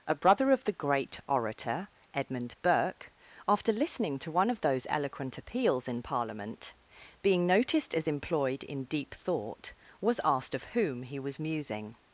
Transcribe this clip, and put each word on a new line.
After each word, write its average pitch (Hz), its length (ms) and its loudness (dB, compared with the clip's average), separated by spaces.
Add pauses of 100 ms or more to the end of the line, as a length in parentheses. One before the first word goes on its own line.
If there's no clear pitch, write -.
A 156 80 0
brother 202 340 6
of 269 140 4
the - 80 0
great 143 560 0
orator, 123 600 0 (260)
Edmund 127 500 -4
Burke, 156 500 2 (340)
after 208 240 2
listening 208 480 -2
to 165 120 -6
one 180 180 4
of 247 120 -2
those 131 280 0
eloquent 143 480 -4
appeals 165 500 0
in 123 140 -4
Parliament, 110 720 -6 (480)
being 180 240 4
noticed 220 480 2
as 160 160 0
employed 143 560 -2
in 139 200 -6
deep 143 300 -4
thought, - 600 -4 (260)
was 226 240 0
asked 135 300 0
of 131 100 -6
whom 151 380 -2
he 131 180 -8
was 139 180 -6
musing. 143 580 -4 (180)